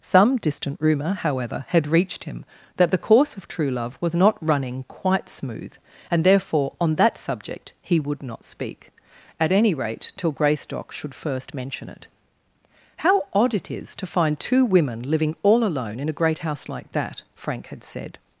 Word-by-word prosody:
Some 210 +8 +6
distant 145 - -3
rumour, 155 +3 +2
however, 135 -8 -3
had 170 -4 +3
reached 170 +4 +2
him - - -9 0.3
that 180 -2 +5
the 185 - +4
course 230 +6 +5
of 195 - -12
true 150 -4 -2
love 120 0 -4
was 170 -1 -1
not 200 +5 +6
running 135 -5 -1
quite 190 0 -1
smooth, 125 -5 -8 0.4
and 170 -2 +2
therefore 185 -7 +3
on 160 -2 +2
that 225 - +4
subject - - -7
he 170 -3 +2
would 145 -1 -5
not 120 -4 -9
speak, - - -9 0.5
at 160 +2 +2
any 200 -1 +4
rate 115 -5 -4
till 165 -3 0
Greystock 150 +1 -1
should 150 -2 -8
first 135 -4 -5
mention 130 -1 -7
it. - - -11 0.9
"How 375 -2 +3
odd 230 +5 +4
it 205 - -2
is - - -7
to 190 - -5
find 160 -4 +1
two 255 +1 +3
women 150 - +2
living 155 +3 0
all 220 +4 +6
alone 130 - -2
in 145 +3 -3
a 155 - -5
great 160 -1 +2
house 150 -5 -5
like - - -9
that," - - -3
Frank - - -6
had - - -13
said. - - -10
160 Hz, 185 wpm, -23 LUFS, 140-190 Hz, 0.9 s, Some